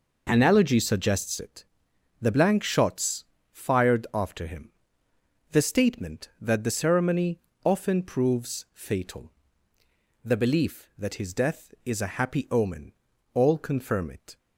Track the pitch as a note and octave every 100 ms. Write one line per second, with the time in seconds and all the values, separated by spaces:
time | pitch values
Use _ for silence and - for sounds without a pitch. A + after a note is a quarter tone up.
0 | _ _ - A#2 C#3+ G#3 D#3 A#2+ - G#2
1 | G#2 G2 - - - - _ _ _ _
2 | _ _ A2+ A#2 F3+ G#3 - - A2+ -
3 | - - _ _ _ - - B2+ B2 A#2+
4 | A2+ A2 F#2+ - E2 D#2+ - _ _ _
5 | _ _ _ _ _ D3+ - - B3+ -
6 | E2+ D#2 - _ A2+ A2+ A2+ - D#3 F3
7 | F3 F3 F3 E3+ _ _ - G3 - F#3+
8 | F#3 - B2+ B2 B2 - - - - G2
9 | - - - _ _ _ _ _ _ _
10 | _ _ A#2 A#2 A#2+ D#3+ B2+ - - -
11 | G2+ - F#2+ G2 B2+ - - - - G#2+
12 | G2+ - B2+ D3 - A#2+ G2+ D#2 C#2 _
13 | _ _ _ B2 C3 D#3+ - C3+ - G#2
14 | D#2 B1+ - - _